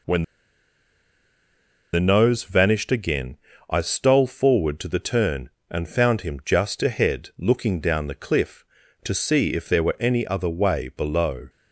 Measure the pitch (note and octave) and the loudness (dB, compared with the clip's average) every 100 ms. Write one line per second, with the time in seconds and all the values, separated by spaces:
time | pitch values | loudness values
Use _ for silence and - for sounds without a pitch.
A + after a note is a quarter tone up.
0 | - F2 D#3+ _ _ _ _ _ _ _ | 0 -2 -2 _ _ _ _ _ _ _
1 | _ _ _ _ _ _ _ _ _ E2+ | _ _ _ _ _ _ _ _ _ 0
2 | F2+ G2+ A#2 A#2+ - F#2+ G2 A2 - B2 | 2 4 4 2 0 2 4 2 0 -4
3 | F#2+ C#2+ B1+ - _ - - E2+ E2 - | -2 -4 -6 -14 _ -20 -4 -4 -2 0
4 | C3 C3+ B2+ - C3+ A#2+ D#2 D2+ E2+ F2+ | 4 4 2 0 2 2 0 -4 -4 -4
5 | - A#2+ G2 C#2 B1+ _ _ E2+ E2+ - | -2 0 0 -2 -10 _ _ -6 -4 0
6 | A#2+ A2 E2+ C#2+ - F2 G2+ - C3+ A#2 | 0 0 -4 -8 0 0 0 -2 -4 0
7 | F#2+ C2 - - F#2 B2 A2+ F2+ D#2+ D#2 | 0 -2 -10 -4 0 0 0 0 0 -2
8 | D2 C#2 - D3+ - - _ _ _ _ | -4 -10 -2 -2 -2 -8 _ _ _ _
9 | - G2 - D3+ F2+ D#2 - E2+ E2 - | -8 -6 0 0 2 -4 0 0 0 0
10 | A#2+ B2 - F#2+ F2 E2+ G2 D2+ B1+ - | 0 0 -2 -4 -4 0 0 0 -6 -6
11 | D2+ E2 E2 C2 B1+ _ _ | -2 0 -2 -4 -14 _ _